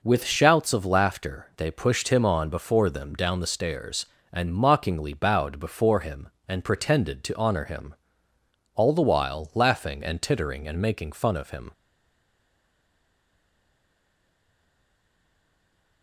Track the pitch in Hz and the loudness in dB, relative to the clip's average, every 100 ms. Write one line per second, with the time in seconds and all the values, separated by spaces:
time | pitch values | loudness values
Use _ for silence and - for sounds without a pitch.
0 | 110 120 - - 147 165 - 110 90 95 | 2 2 2 4 6 6 2 -2 2 4
1 | 98 - 78 67 - - 80 - 120 120 | 4 0 -10 -10 -16 -6 -6 -2 0 0
2 | - 127 107 82 78 85 - 113 101 69 | 2 2 4 2 0 -4 0 2 2 0
3 | 71 78 90 90 85 - 85 69 - - | -10 -4 -2 -2 -4 -4 -4 -6 -8 -10
4 | - _ _ - 87 90 131 147 - 82 | -10 _ _ -6 -4 2 4 4 2 -4
5 | 73 73 98 101 71 69 78 - 110 104 | -6 -2 0 2 0 -8 -12 0 2 2
6 | 82 69 - _ - 92 - 101 - 151 | -2 -12 -16 _ -8 -6 -2 -2 2 2
7 | 82 65 - - 110 92 69 73 71 - | 2 -6 -8 -2 0 0 -4 -10 -10 -18
8 | _ _ _ _ _ _ _ - 113 160 | _ _ _ _ _ _ _ 2 4 4
9 | 131 73 69 73 78 113 123 117 - 69 | 4 4 2 -4 -6 2 2 2 -4 -6
10 | 78 85 - 135 76 65 76 82 110 - | -6 -6 -2 -2 -2 -6 -6 -2 -2 -2
11 | 78 - 117 85 69 67 58 _ _ _ | -8 -2 -2 -2 -6 -12 -14 _ _ _
12 | _ _ _ _ _ _ _ _ _ _ | _ _ _ _ _ _ _ _ _ _
13 | _ _ _ _ _ _ _ _ _ _ | _ _ _ _ _ _ _ _ _ _
14 | _ _ _ _ _ _ _ _ _ _ | _ _ _ _ _ _ _ _ _ _
15 | _ _ _ _ _ _ _ _ _ _ | _ _ _ _ _ _ _ _ _ _